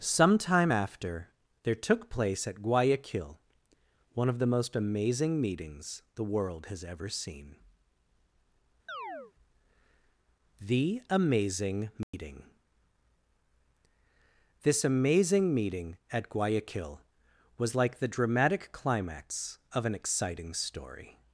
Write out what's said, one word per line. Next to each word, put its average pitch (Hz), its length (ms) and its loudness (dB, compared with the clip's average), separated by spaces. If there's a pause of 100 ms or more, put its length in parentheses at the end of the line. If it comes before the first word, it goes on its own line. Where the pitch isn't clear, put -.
Some 190 360 6
time 175 340 4
after, 95 560 -2 (360)
there 117 120 2
took 226 340 0
place 101 380 0
at 101 140 -10
Guayaquil 120 760 0 (760)
one 123 160 0
of 120 100 -2
the 127 80 2
most 120 300 0
amazing 123 640 0
meetings 82 640 -6 (120)
the 113 80 -6
world 95 440 -4
has 90 180 -10
ever 87 240 -10
seen. 71 480 -10 (3000)
THE 135 480 0
AMAZING 104 920 0
MEETING 78 460 -12 (2250)
This 147 220 2
amazing 165 680 4
meeting 90 440 -2 (160)
at 117 160 -2
Guayaquil, 104 720 -2 (580)
was 117 160 0
like 127 240 2
the 127 100 0
dramatic 123 640 2
climax - 880 -4 (140)
of 117 120 -2
an 107 100 0
exciting 85 600 -4
story. - 640 -10 (140)